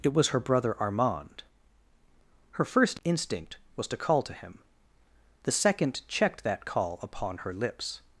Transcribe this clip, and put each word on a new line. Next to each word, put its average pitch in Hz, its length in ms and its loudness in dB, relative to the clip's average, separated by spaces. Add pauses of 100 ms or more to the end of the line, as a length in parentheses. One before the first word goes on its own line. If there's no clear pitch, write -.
It 139 100 2
was 151 160 4
her 131 100 2
brother 120 400 2
Armand. 101 640 -2 (1080)
Her 156 140 0
first - 400 4
instinct 156 520 -2 (180)
was - 120 -6
to 117 100 -4
call 151 260 2
to - 100 -10
him; - 260 -16 (840)
the - 80 0
second - 560 0
checked - 360 0
that 101 220 -2
call 90 360 -2
upon 95 380 -6
her 92 140 -6
lips. - 480 -6 (180)